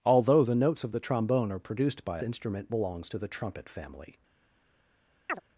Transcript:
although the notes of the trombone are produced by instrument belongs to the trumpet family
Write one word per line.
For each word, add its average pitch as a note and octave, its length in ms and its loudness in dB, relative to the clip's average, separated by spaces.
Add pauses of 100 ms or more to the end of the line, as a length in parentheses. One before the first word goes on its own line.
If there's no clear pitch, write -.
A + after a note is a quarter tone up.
although B2+ 400 6
the A#2+ 120 2
notes C#3 280 2
of A2+ 80 -6
the A#2 80 -4
trombone A#2 520 0
are F#2+ 80 -4
produced B2+ 440 -2
by E2+ 180 -4
instrument G#2+ 480 -6
belongs F#2 400 -4
to A2 120 -8
the G#2+ 80 -6
trumpet - 420 -8
family C#2 480 -14 (1400)